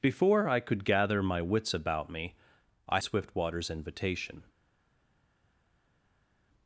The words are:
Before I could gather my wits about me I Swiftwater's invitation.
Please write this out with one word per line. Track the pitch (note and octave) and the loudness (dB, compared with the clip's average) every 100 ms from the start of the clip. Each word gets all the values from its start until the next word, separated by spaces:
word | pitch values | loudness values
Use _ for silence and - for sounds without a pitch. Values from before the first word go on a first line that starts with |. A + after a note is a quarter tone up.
Before | C3+ - F#3+ G#3 G3+ | 0 4 4 4 4
I | B2 | 0
could | - A2 | 0 -2
gather | F#2+ G2 G2+ G#2 | 4 4 4 2
my | F#2+ F2 | 2 0
wits | E2+ A2 - | 2 0 0
about | F2 D#2+ D#2 D2+ | -4 -2 -4 -4
me | E2 E2+ - _ _ _ _ - | -8 -10 -12 _ _ _ _ -2
I | F#2+ | -2
Swiftwater's | - G#2 - F#2 E2+ E2+ E2 | 0 -4 -2 -4 -2 -2 -6
invitation. | D#2+ D#2+ - F#2+ F2+ - D2+ - _ _ _ _ _ _ _ _ _ _ _ _ _ _ _ _ _ _ _ _ _ | -8 -8 -4 -4 -4 -8 -14 -20 _ _ _ _ _ _ _ _ _ _ _ _ _ _ _ _ _ _ _ _ _